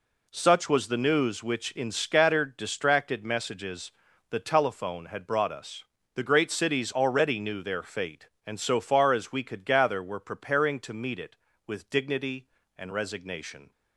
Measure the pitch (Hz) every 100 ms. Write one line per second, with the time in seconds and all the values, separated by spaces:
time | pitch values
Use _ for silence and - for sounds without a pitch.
0 | _ _ _ - 175 175 - 139 110 120
1 | 135 156 123 101 113 117 - - 117 101
2 | - 156 160 156 139 - 107 - 143 143
3 | - 120 107 117 - 98 98 90 - _
4 | _ _ _ 113 - 160 139 - 95 87
5 | 82 101 90 110 98 71 - - - _
6 | _ - 123 147 165 - 165 143 113 131
7 | 131 127 156 113 104 104 92 92 - 107
8 | 87 76 - _ - 107 - 123 - 139
9 | 139 120 95 135 131 107 92 135 123 98
10 | 92 101 - 110 - 143 151 139 - 110
11 | 127 104 78 _ _ _ - 104 - 139
12 | 135 139 135 131 _ _ _ - 92 101
13 | 104 101 92 87 78 67 71 _ _